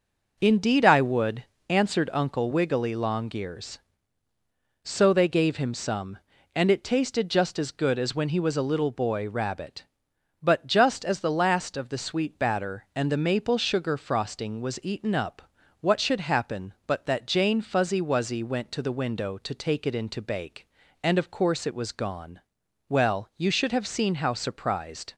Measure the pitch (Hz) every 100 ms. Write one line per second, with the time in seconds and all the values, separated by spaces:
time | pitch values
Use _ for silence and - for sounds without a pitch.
0 | _ _ _ _ 208 214 220 269 220 147
1 | 127 123 110 117 - _ - 185 202 -
2 | 151 143 143 - 120 151 175 135 117 113
3 | 113 110 113 110 92 87 - - _ _
4 | _ _ _ _ _ _ _ _ - -
5 | 196 185 180 165 160 151 131 117 - 104
6 | 95 95 _ _ _ - 185 190 - 254
7 | 262 233 190 185 185 - 143 - 147 123
8 | 123 135 151 175 160 143 135 151 147 123
9 | 120 107 104 113 107 92 80 - _ _
10 | _ _ _ _ 160 160 135 202 254 -
11 | - 196 165 156 180 180 - 139 123 135
12 | - 165 156 _ 123 104 98 98 _ 135
13 | 143 143 165 202 214 240 - 196 160 147
14 | - 120 107 - 110 110 127 127 185 202
15 | 214 175 101 - - _ _ _ 165 208
16 | - 247 156 135 - 101 95 _ - 143
17 | - 127 123 180 196 220 214 185 180 190
18 | 160 127 117 120 113 127 117 - 131 123
19 | 127 110 101 98 - 135 165 151 139 120
20 | 110 - 107 101 82 - _ _ _ _
21 | 160 180 - - 175 165 143 120 117 -
22 | 104 90 82 87 _ _ _ _ _ 135
23 | 120 98 107 - 180 - 262 240 202 -
24 | 214 165 143 123 - - 123 95 80 80
25 | -